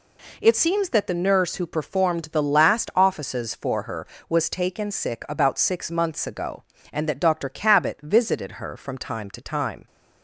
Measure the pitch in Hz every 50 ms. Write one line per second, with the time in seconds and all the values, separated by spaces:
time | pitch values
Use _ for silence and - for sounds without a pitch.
0 | _ _ _ _ - - - - - 220 226 - - 330 381 415 392 339 - 214
1 | - - 175 175 180 196 196 190 180 170 - - 175 165 - 160 139 - - 190
2 | 190 180 170 170 156 - - 156 147 147 143 151 156 175 214 233 - - _ 185
3 | 185 247 - - 139 - - 123 117 113 - _ - 135 110 107 98 120 92 82
4 | - - - - - _ 160 165 156 - - 180 180 185 185 - 208 208 196 -
5 | - 131 117 _ - - 147 147 143 135 - - - - 185 175 - - 170 170
6 | 170 165 156 - - 123 107 - 87 65 50 50 _ _ _ _ _ - - 139
7 | 156 151 143 147 180 165 156 - - - _ - - 220 208 185 143 117 - _
8 | - 151 190 233 233 - 160 117 98 92 - - 101 78 78 - - - 127 131
9 | - - 123 113 104 98 - - - - - 147 135 113 85 55 - _ _ _
10 | _ _ _ _